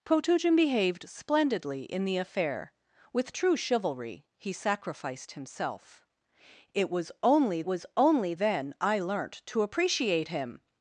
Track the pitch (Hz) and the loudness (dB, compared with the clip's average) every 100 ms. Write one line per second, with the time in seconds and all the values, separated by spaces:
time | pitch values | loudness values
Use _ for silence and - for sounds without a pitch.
0 | - 320 320 339 339 330 311 247 185 175 | 2 2 4 2 4 4 4 2 0 -2
1 | - - - 302 294 208 143 135 123 185 | -12 -16 0 2 2 0 -4 -8 -6 -4
2 | 190 185 185 202 156 113 - _ _ _ | -2 -2 -2 -2 -2 -2 -8 _ _ _
3 | _ 240 254 - 370 320 - 233 190 127 | _ -4 -4 0 2 2 0 0 0 -4
4 | 117 92 _ _ 202 180 208 202 - 151 | -8 -10 _ _ -8 -4 -2 -2 -6 -8
5 | 139 127 - - 131 - 151 104 - - | -8 -10 -12 -14 -14 -4 -4 -4 -14 -20
6 | _ _ _ _ - - _ - 190 175 | _ _ _ _ -20 -20 _ -2 0 -2
7 | 165 - 233 302 254 165 165 180 - - | -4 0 4 6 4 0 -2 -4 -2 4
8 | 285 302 185 170 214 180 139 - 196 214 | 4 4 0 0 0 0 -2 -2 0 0
9 | 180 196 123 - - 226 208 - 359 - | 0 -2 -4 -10 -4 -2 -2 0 0 0
10 | 233 165 151 165 127 104 _ _ | 0 0 0 -4 -6 -10 _ _